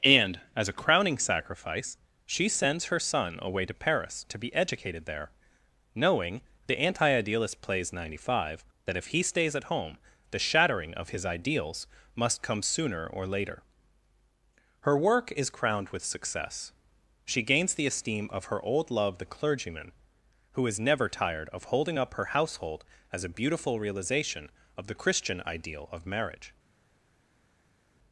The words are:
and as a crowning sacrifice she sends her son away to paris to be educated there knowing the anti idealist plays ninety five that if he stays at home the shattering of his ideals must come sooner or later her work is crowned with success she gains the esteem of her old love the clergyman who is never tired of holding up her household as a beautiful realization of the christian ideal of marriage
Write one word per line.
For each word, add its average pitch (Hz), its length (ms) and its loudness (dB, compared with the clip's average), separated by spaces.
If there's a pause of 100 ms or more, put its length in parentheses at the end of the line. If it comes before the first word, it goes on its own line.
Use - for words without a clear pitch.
and 120 360 8 (160)
as 107 120 2
a 101 60 -4
crowning 165 460 4
sacrifice - 760 -2 (280)
she 190 240 0
sends 156 360 2
her 170 140 0
son 95 420 0
away 92 240 0
to - 80 -8
paris - 560 -2
to 104 100 -8
be 113 140 -6
educated 95 520 -2
there 76 240 -6 (640)
knowing 113 480 2 (240)
the - 140 0
anti 156 300 2
idealist 113 520 2
plays 92 320 -2
ninety 82 420 -4
five 80 280 -4 (220)
that 92 120 -2
if - 100 -4
he 165 140 0
stays 160 340 0
at 135 100 -4
home 92 320 -4 (340)
the 101 80 -2
shattering 120 560 4
of - 140 -6
his 92 140 -4
ideals 87 600 -2 (300)
must 117 260 0
come 107 220 -2
sooner 101 420 0
or 95 220 -4
later 98 340 -2 (1200)
her 143 160 4
work 226 380 2
is 139 160 -2
crowned 104 380 0
with 92 140 -6
success - 680 -6 (540)
she - 180 0
gains 147 320 4
the 147 100 0
esteem 107 480 -2
of 95 120 -4
her 104 180 -2
old 143 260 0
love 104 300 2
the 95 60 -6
clergyman 90 680 -4 (640)
who 127 120 2
is 107 140 0
never 123 300 4
tired 80 400 -2
of - 160 -10
holding 156 340 2
up 131 160 -2
her - 200 -2
household 85 520 -2 (260)
as 92 140 -4
a 85 100 -6
beautiful 127 460 0
realization 101 680 -2 (280)
of - 100 -10
the 110 80 -6
christian - 500 0
ideal 80 460 -8
of 82 160 -8
marriage 101 460 -4 (1600)